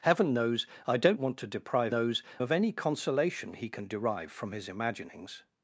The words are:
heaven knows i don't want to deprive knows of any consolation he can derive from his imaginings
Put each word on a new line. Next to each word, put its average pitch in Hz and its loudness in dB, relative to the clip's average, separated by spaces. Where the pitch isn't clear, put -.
heaven 165 4
knows 117 2
i 127 4
don't 170 6
want 131 -2
to 117 -8
deprive 113 0
knows 117 2
of 127 0
any 196 2
consolation 147 0
he 113 -8
can 104 -8
derive 101 -2
from 104 -8
his 101 -8
imaginings 95 -8